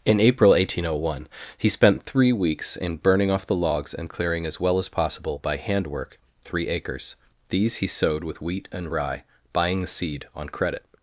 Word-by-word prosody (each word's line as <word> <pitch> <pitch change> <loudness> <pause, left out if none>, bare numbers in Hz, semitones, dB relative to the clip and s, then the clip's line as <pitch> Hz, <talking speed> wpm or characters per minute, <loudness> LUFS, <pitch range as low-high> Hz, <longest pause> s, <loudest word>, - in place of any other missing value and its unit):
In 110 -1 +4
April, 110 -2 +7
eighteen 90 -2 +1
oh 80 - -2
one, 75 -2 -4 0.3
he - - +2
spent - - +6
three 130 -2 +3
weeks 85 -8 0
in 85 -2 -4
burning 95 +3 +3
off 95 0 0
the - - 0
logs 85 -2 -1
and 85 0 -8
clearing 85 -1 -2
as 80 - -5
well 90 +1 +2
as 95 - -3
possible - - -2
by 75 -1 -1
handwork 95 -6 -4 0.2
three - - -4
acres. - - -3 0.3
These 110 +5 +1
he 95 - -1
sowed 75 -3 +2
with 80 -2 -8
wheat 90 +4 -5
and 85 -3 -8
rye, - - -3 0.3
buying 90 +4 +1
the 90 - -4
seed 75 -5 -1
on - - -9
credit. - - -4
90 Hz, 195 wpm, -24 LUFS, 80-95 Hz, 0.3 s, April